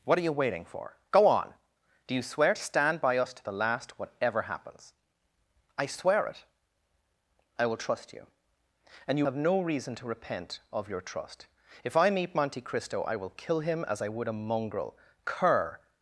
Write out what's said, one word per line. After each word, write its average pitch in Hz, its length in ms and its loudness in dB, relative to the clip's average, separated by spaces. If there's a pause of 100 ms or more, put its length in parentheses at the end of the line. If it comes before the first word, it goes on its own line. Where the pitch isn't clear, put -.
What 156 140 4
are 180 60 -2
you 165 80 2
waiting 127 340 0
for? - 320 -12 (140)
Go 202 160 8
on!" 117 260 4 (540)
"Do 127 80 -2
you 123 80 -2
swear 151 320 4
to - 80 -10
stand 156 380 2
by 127 160 2
us 123 160 0
to - 100 -20
the 101 100 -6
last 113 460 -2
whatever 110 420 0
happens?" - 520 -10 (840)
"I 143 80 -2
swear 190 400 2
it!" - 180 -10 (1160)
"I 120 80 2
will 113 100 -2
trust - 340 -4
you." - 140 -16 (800)
"And 143 140 0
you 143 80 2
have 131 80 0
no 170 280 2
reason 139 340 -4
to 117 180 -8
repent - 460 -8 (140)
of 104 160 -4
your 92 100 -4
trust. - 460 -10 (400)
If 123 100 -2
I 175 140 6
meet 185 260 -2
Monte 143 240 0
Cristo 113 440 -4
I 110 120 -2
will 95 140 -6
kill - 300 -2
him 165 280 -2
as 104 140 -2
I 104 80 -2
would 117 180 -4
a 110 60 -4
mongrel 107 600 -4 (300)
cur! 104 560 2 (220)